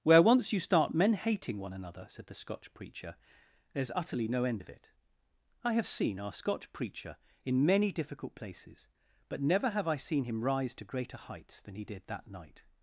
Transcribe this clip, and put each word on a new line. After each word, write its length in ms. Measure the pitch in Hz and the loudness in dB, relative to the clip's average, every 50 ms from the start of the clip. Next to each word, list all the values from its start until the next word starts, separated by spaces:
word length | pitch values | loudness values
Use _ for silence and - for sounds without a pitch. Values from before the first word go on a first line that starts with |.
| _ | _
"Where 180 | 156 160 165 | 10 10 10
once 300 | 170 220 247 254 220 - | 10 10 8 6 4 2
you 80 | - 185 | -2 -2
start 360 | - - 190 165 147 - - | 2 4 4 4 4 4 4
men 180 | 160 180 226 220 | 4 4 4 4
hating 460 | 180 - 226 220 - - - 104 101 | 2 2 0 0 0 -2 -6 -6 -4
one 140 | 98 95 92 | -6 -6 -6
another," 340 | 95 95 90 85 90 92 - | -8 -8 -10 -10 -12 -14 -14
said 160 | - - - | -14 -16 -14
the 80 | - 98 | -14 -14
Scotch 400 | - - - 104 - - - _ | -14 -8 -10 -10 -10 -10 -20 _
Preacher, 440 | - 98 - - - - 85 85 _ _ _ - - _ _ _ _ _ _ _ | -14 -14 -12 -12 -12 -12 -12 -12 _ _ _ -20 -20 _ _ _ _ _ _ _
"there's 180 | 143 135 - | -4 -4 -2
utterly 360 | - 185 160 - - 123 113 | -4 -6 -4 -4 -4 -2 -2
no 180 | 110 123 127 123 | 0 0 0 0
end 180 | 127 117 101 | 0 -2 -4
of 80 | 87 - | -8 -12
it." 220 | - - _ _ _ _ _ _ _ _ _ _ _ _ _ _ _ _ | -16 -18 _ _ _ _ _ _ _ _ _ _ _ _ _ _ _ _
I 120 | - 240 226 | -4 0 0
have 140 | 226 - | 0 0
seen 340 | - - - 151 117 98 95 | -2 -2 -2 -2 -2 -2 -4
our 100 | 101 101 | -6 -8
Scotch 400 | - - - 202 202 - - - | -8 -4 -4 -4 -4 -4 -6 -16
Preacher 460 | - - 135 95 - - - 85 78 _ _ _ _ _ _ | -6 -6 -6 -6 -6 -10 -12 -12 -14 _ _ _ _ _ _
in 220 | 131 127 127 139 | 0 2 2 4
many 260 | 165 190 202 208 202 | 4 4 4 2 2
difficult 420 | - - 147 - 147 - - - _ | 0 -4 -6 -6 -8 -10 -10 -10 _
places, 540 | - 113 101 90 - - - - - - _ _ _ _ _ _ _ _ | -10 -12 -12 -12 -14 -16 -18 -20 -20 -20 _ _ _ _ _ _ _ _
but 140 | _ 151 139 | _ -4 0
never 300 | 139 143 175 202 247 233 | 2 2 2 2 2 0
have 180 | 196 208 165 160 | -2 0 -2 -2
I 80 | 156 | -2
seen 260 | 139 - - 156 143 123 | -4 -4 -2 -2 -2 0
him 220 | 120 113 110 113 | 0 -2 -2 0
rise 280 | 131 135 135 135 123 - | 0 0 0 -2 -4 -6
to 100 | - 101 | -10 -12
greater 320 | - - 127 127 - - | -6 -6 -6 -6 -6 -10
heights 440 | - - - 107 85 - - - - | -14 -12 -12 -12 -12 -12 -16 -20 -18
than 140 | - 104 98 | -16 -12 -10
he 80 | 104 104 | -10 -8
did 240 | 101 104 95 _ | -8 -8 -10 _
that 220 | - 104 98 - - | -8 -8 -8 -8 -12
night. 360 | 98 92 80 76 - - _ - _ _ | -12 -12 -12 -14 -20 -20 _ -20 _ _